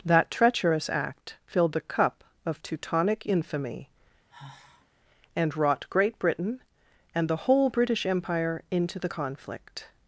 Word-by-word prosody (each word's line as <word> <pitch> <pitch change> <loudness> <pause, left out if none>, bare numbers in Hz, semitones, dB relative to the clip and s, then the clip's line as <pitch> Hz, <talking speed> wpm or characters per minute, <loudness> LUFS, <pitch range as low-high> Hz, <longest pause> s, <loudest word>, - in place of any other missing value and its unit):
That 165 -1 +5
treacherous 175 -10 +3
act - - -4
filled 170 -4 +2
the 160 - -1
cup 155 - 0 0.2
of 160 -2 -4
teutonic 165 +7 -1
infamy, 155 - -3 1.5
and 160 -3 0
wrought 145 -3 +2
Great 205 +4 +2
Britain, 185 +8 -1 0.5
and 165 -1 +1
the 160 - +1
whole 265 +9 +4
British 240 -3 +1
Empire, 170 -3 -1
into 175 +1 -1
the 180 -1 -4
conflict. 145 -5 -8
170 Hz, 125 wpm, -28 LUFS, 160-195 Hz, 1.5 s, That